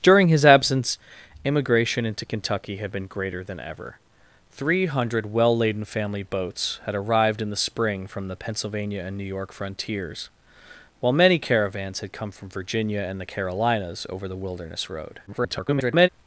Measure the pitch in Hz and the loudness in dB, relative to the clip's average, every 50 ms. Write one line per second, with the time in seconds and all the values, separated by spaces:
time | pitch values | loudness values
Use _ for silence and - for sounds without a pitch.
0 | - 180 190 202 190 165 160 147 139 147 139 139 139 - 131 131 123 - - - | 8 8 8 8 8 6 6 8 10 10 10 10 8 4 0 0 0 -2 -6 -8
1 | - - - - - - - - - 139 147 147 135 127 120 117 117 - - 127 | -12 -20 -20 -20 -20 -20 -20 -6 -4 0 0 0 2 4 4 4 4 2 -2 -2
2 | 117 110 104 - - - - 107 - - 107 95 - - 101 95 104 98 101 98 | -2 -4 -6 -6 -8 -6 -8 -6 -2 -4 -4 -4 -4 -8 -8 -8 -8 -8 -6 -8
3 | 95 92 - 101 95 95 90 90 92 95 95 82 62 82 78 82 - - - _ | -10 -8 -6 -4 -4 -4 -4 -8 -10 -10 -10 -10 -10 -12 -12 -12 -12 -16 -16 _
4 | _ _ _ _ _ _ _ _ _ _ _ - 139 151 175 185 185 165 139 135 | _ _ _ _ _ _ _ _ _ _ _ -6 -2 0 2 2 0 0 0 0
5 | 120 117 117 113 107 104 107 113 113 120 117 117 113 110 107 107 107 - - 110 | 0 0 0 -2 -2 0 2 4 4 4 4 4 2 0 0 -2 -8 -6 -4 -4
6 | 104 101 101 101 98 - - 95 92 87 - - - - - - - - 104 101 | -4 -4 -4 -6 -6 -4 -4 -4 -4 -4 -6 -6 -6 -6 -6 -8 -8 -6 -4 -4
7 | 98 110 117 110 110 110 107 104 110 104 104 - - - _ - 113 107 101 95 | -2 0 2 4 4 2 2 -2 -4 -6 -4 -4 -6 -4 _ -2 -2 -2 -2 -4
8 | 95 95 - 104 98 95 92 _ - 113 104 - - 104 104 104 104 104 101 98 | -8 -10 -10 -8 -8 -8 -10 _ -8 -8 -6 -6 -6 -6 -6 -6 -4 -4 -6 -6
9 | 87 95 98 98 98 95 95 95 95 - - - 101 98 95 - - - 110 98 | -6 -8 -8 -8 -6 -6 -6 -6 -8 -8 -8 -8 -8 -8 -8 -8 -6 -6 -4 -4
10 | 92 76 71 - - - _ _ _ _ _ - - - - - - _ _ _ | -4 -6 -8 -12 -14 -14 _ _ _ _ _ -20 -20 -20 -20 -20 -20 _ _ _
11 | - 123 131 156 180 185 180 151 - - 127 110 104 98 98 101 98 98 92 - | 0 2 4 6 6 6 6 4 2 2 4 4 4 2 -2 -6 -8 -6 -8 -8
12 | 110 98 - - 110 104 92 - 104 95 - 98 90 - - 113 110 107 104 101 | -10 -10 -8 -8 -10 -10 -10 -12 -16 -10 -10 -10 -8 -4 -2 -2 -2 -2 -2 -4
13 | 98 90 95 95 90 - - 104 98 92 90 98 113 120 117 107 95 85 85 - | -4 -6 -6 -8 -10 -8 -6 -6 -4 -4 -2 0 0 0 0 0 -2 -6 -10 -10
14 | - - 92 95 98 92 92 92 95 95 90 87 85 80 87 - - - 87 78 | -10 -10 -10 -8 -8 -8 -8 -8 -6 -8 -8 -8 -10 -10 -8 -10 -8 -8 -8 -10
15 | 76 - - - - - 104 - 123 - - - - - 143 135 127 123 117 165 | -10 -12 -16 -18 -18 -12 -4 -4 -4 -4 -4 -6 -2 -2 0 0 0 2 4 4
16 | 180 180 _ _ _ | 4 4 _ _ _